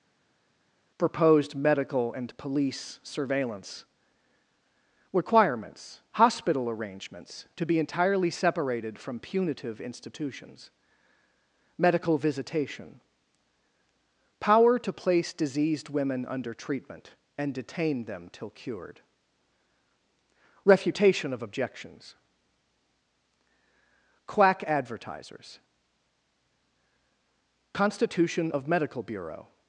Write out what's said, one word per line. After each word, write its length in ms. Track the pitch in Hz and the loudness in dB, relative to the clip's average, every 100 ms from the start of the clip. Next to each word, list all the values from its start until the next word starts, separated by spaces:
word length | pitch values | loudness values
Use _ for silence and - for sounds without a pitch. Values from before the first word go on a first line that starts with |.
| _ _ _ _ _ _ _ _ _ - | _ _ _ _ _ _ _ _ _ -2
Proposed 580 | 170 - 160 156 143 135 | -2 4 8 8 6 0
medical 580 | 147 143 135 135 120 | 2 2 2 0 -2
and 240 | 131 120 - | -4 -10 -8
police 640 | 143 143 139 127 - - | -2 0 0 -2 -14 -16
Surveillance. 840 | - - 131 135 127 101 92 - - _ _ _ _ _ _ _ _ _ _ _ _ | -10 -6 -2 -2 -2 -6 -12 -18 -20 _ _ _ _ _ _ _ _ _ _ _ _
Requirements. 920 | 185 165 226 185 120 87 - - - _ | -2 4 6 6 2 -8 -16 -20 -20 _
Hospital 560 | - 233 - - 139 120 | 4 4 4 0 0 -2
Arrangements 800 | 110 104 95 - 90 - - - - | -4 -6 -8 -14 -16 -16 -18 -18 -8
to 80 | |
be 140 | 160 165 | 0 0
entirely 520 | 151 165 185 196 175 | 0 2 2 4 0
separated 680 | - 180 170 139 120 110 107 | 2 0 0 -2 -2 -4 -8
from 220 | - 120 | -10 -10
punitive 600 | - 190 180 135 120 107 | -4 -2 0 -2 -6 -8
Institutions. 880 | 123 120 123 - 147 - - - - _ _ _ _ _ _ _ _ _ _ - | -10 -10 -14 -8 -8 -8 -16 -20 -20 _ _ _ _ _ _ _ _ _ _ 2
Medical 400 | 175 170 170 156 | 2 4 0 2
Visitation. 840 | 151 139 127 160 135 - 85 - _ _ _ _ _ _ _ _ _ _ _ _ _ _ | 0 -2 -4 -4 -4 -8 -16 -20 _ _ _ _ _ _ _ _ _ _ _ _ _ _
Power 400 | - 220 233 240 | 4 8 8 4
to 140 | - | -2
place 400 | - - 175 165 | -2 2 2 2
diseased 560 | - 151 135 156 151 - | -4 -2 0 0 -2 -2
Women 380 | 143 139 127 120 | -2 0 -2 -4
under 280 | 131 117 | -6 -6
Treatment 580 | 113 - 135 - 82 - _ _ - | -10 -6 -6 -6 -18 -18 _ _ -6
and 160 | 143 | -4
detain 500 | 131 120 - 160 135 | -6 -8 -4 -2 -2
them 240 | 110 92 90 | -6 -10 -12
till 200 | - 104 | -14 -14
cured. 500 | - - 104 80 - _ _ _ _ _ _ _ _ _ _ _ _ _ _ _ _ 190 | -12 -10 -10 -10 -18 _ _ _ _ _ _ _ _ _ _ _ _ _ _ _ _ 6
Refutation 680 | 185 180 - 202 185 147 | 6 4 4 4 4 -4
of 100 | 123 | -6
Objections. 720 | 110 117 123 - 85 73 - - _ _ _ _ _ _ _ _ _ _ _ _ _ _ _ _ _ _ _ _ - | -8 -4 -4 -6 -18 -18 -20 -20 _ _ _ _ _ _ _ _ _ _ _ _ _ _ _ _ _ _ _ _ -4
Quack 360 | - 190 185 165 | 6 6 6 0
Advertisers. 920 | 147 123 110 - 73 - - - - _ _ _ _ _ _ _ _ _ _ _ _ _ _ _ _ _ _ _ _ _ | -2 -2 -10 -10 -14 -14 -20 -20 -20 _ _ _ _ _ _ _ _ _ _ _ _ _ _ _ _ _ _ _ _ _
Constitution 800 | - 208 - 233 - 170 - 160 | 0 0 2 -2 2 0 2 -2
of 180 | 147 135 | -4 0
Medical 360 | 170 147 131 | 0 0 -6
Bureau. 460 | 104 101 82 78 - _ | -8 -8 -8 -10 -16 _